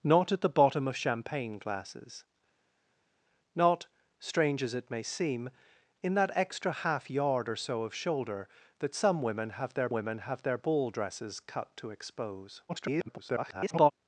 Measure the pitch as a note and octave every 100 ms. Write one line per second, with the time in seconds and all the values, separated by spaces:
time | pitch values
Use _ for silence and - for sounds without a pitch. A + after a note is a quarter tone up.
0 | D3 E3 F3+ G3 F3+ D3+ C#3 D3+ C3+ B2
1 | C#3+ A#2 A2+ D3 A#2 G#2 G#2+ G2 F#2+ -
2 | A#2+ - _ _ _ _ _ _ _ _
3 | _ _ _ _ _ E3 F3 F3 - _
4 | _ _ - - D3+ C#3 B2+ B2 - A#2
5 | A2 - E3+ B2 B2 _ - _ _ _
6 | F3+ G3 F#3+ - F#3 - F#3+ D3+ E3+ C#3+
7 | - C3 C#3+ B2+ A#2 A2 - A#2+ A2 -
8 | F3+ D3 A2 G2 F#2+ - - _ C#3+ -
9 | G#3 E3+ A#2+ G#2+ A2 G#2+ C3 - B2 A#2
10 | G#2+ A2 G#2 B2+ C#3+ A#2+ D#3+ D#3 B2 A2+
11 | G2 - A2 F2+ - C3 - - A2+ G#2
12 | - - A2 G2 G2 - - - B2 D3+
13 | - - - B2 - F#2+ - E3 D3+ _